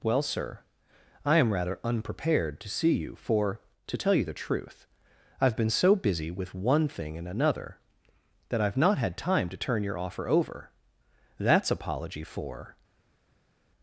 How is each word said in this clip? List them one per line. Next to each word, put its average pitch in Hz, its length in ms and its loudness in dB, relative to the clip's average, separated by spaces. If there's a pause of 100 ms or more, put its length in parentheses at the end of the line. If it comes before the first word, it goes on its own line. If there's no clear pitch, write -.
Well, 117 200 2
sir, - 380 -6 (600)
I 151 140 4
am 120 160 4
rather 90 300 0
unprepared 110 760 -2
to - 80 -12
see 160 240 2
you, 76 220 -2
for, 104 440 0 (260)
to - 120 -4
tell 196 180 2
you 110 100 2
the - 80 -6
truth, - 540 -6 (520)
I've 123 180 4
been 110 120 2
so 190 260 4
busy 85 360 0
with 92 240 -6
one 131 320 2
thing 78 300 -6
and 85 100 -6
another, 120 500 -2 (720)
that 113 120 0
I've 101 160 2
not 170 200 4
had 104 180 0
time 165 340 0
to 92 80 -8
turn 110 260 -2
your 98 160 -2
offer 90 280 -4
over. - 440 0 (640)
'That's 127 320 4
apology 80 540 -4
for 64 540 -8 (1040)